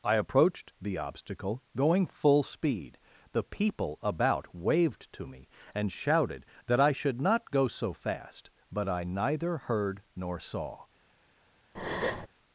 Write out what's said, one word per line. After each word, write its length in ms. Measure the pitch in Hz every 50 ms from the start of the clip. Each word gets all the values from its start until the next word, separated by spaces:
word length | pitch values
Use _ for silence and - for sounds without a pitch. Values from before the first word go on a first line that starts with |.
| -
I 120 | 110 110
approached 580 | 107 95 - - 131 151 185 - - - - _ _
the 160 | 95 104 95
obstacle, 640 | 80 73 69 - - _ - 98 - 90 95 113 131 _ _ _
going 300 | 113 135 156 175 196 185
full 340 | - - - - 147 143 147
speed. 560 | 139 - - _ - 151 123 90 71 62 - _ _ - - - - - -
The 100 | 120 101
people 560 | _ - - 202 214 - - 98 78 76 _
about 520 | - 107 90 80 117 135 104 69 - - -
waved 580 | 87 82 107 139 175 175 156 - _ - _ -
to 140 | - 85
me 200 | 69 131 65 69 _ - - - - -
and 160 | 104 104 98
shouted 540 | - - - 143 156 165 143 82 73 65 - - - - _
that 140 | - 123 120
I 120 | 139 151
should 300 | 139 - - 143 120 120
not 300 | 139 185 220 233 - -
go 160 | - 135 135
so 260 | 123 - - 120 98 82
fast, 560 | - - - 82 - - - - - _ - _ _ _ _
but 160 | - 101 101
I 160 | 95 90 87 87
neither 540 | 90 90 98 104 127 156 147 160 175 175
heard 460 | 151 - - 117 107 104 98 98 98 _ _ _
nor 240 | 90 92 90 90 87
saw. 460 | - - - 95 78 69 - - - _ _ _ _ _ _ _ _ _ _ _ _ _ _ _ _ _ _ - - - - - - - - - - - _ _ _ _